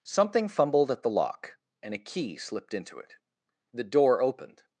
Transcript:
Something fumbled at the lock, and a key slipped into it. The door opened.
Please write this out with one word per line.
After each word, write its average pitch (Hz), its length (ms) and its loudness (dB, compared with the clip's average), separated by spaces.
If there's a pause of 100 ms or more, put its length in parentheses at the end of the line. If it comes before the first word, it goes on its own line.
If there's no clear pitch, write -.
Something 208 440 0
fumbled 147 420 2
at 127 140 -4
the 120 60 0
lock, 85 480 -4 (260)
and 107 100 -10
a 104 60 -8
key 123 360 -8
slipped - 380 -10
into 92 240 -8
it. - 180 -18 (560)
The 120 120 -8
door 127 380 4
opened. 127 420 -4 (160)